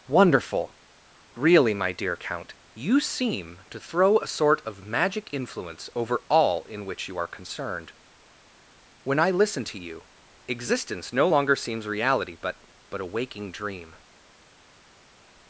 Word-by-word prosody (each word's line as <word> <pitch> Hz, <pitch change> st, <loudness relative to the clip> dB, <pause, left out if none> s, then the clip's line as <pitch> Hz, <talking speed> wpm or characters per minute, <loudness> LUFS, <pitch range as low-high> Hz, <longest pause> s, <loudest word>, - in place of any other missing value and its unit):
"Wonderful! 170 Hz, -, +4 dB, 0.6 s
Really, 135 Hz, -4 st, +6 dB
my 95 Hz, -2 st, -1 dB
dear 90 Hz, -, -3 dB
count, -, -, -8 dB, 0.2 s
you 190 Hz, -, +2 dB
seem 95 Hz, -, -3 dB
to -, -, -11 dB
throw 190 Hz, +5 st, +4 dB
a -, -, -4 dB
sort 150 Hz, 0 st, +3 dB
of 100 Hz, -3 st, -10 dB
magic 190 Hz, -, -1 dB
influence 120 Hz, -, -8 dB
over 120 Hz, 0 st, -2 dB
all 160 Hz, +1 st, +4 dB
in 105 Hz, -2 st, -11 dB
which 95 Hz, -, -6 dB
you -, -, -10 dB
are -, -, -2 dB
concerned; -, -, -8 dB, 1.1 s
when 140 Hz, +3 st, +1 dB
I 165 Hz, +3 st, +5 dB
listen 190 Hz, -, +2 dB
to 100 Hz, -, -8 dB
you, 85 Hz, -2 st, -12 dB, 0.4 s
existence 125 Hz, -, -3 dB
no -, -, +4 dB
longer 140 Hz, -4 st, +4 dB
seems 115 Hz, -2 st, -5 dB
reality, 105 Hz, -4 st, 0 dB
but -, -, -6 dB, 0.3 s
but -, -, -6 dB
a 95 Hz, -, -6 dB
waking 105 Hz, -1 st, -6 dB
dream. 90 Hz, -4 st, -9 dB
120 Hz, 140 wpm, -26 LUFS, 100-165 Hz, 1.1 s, Really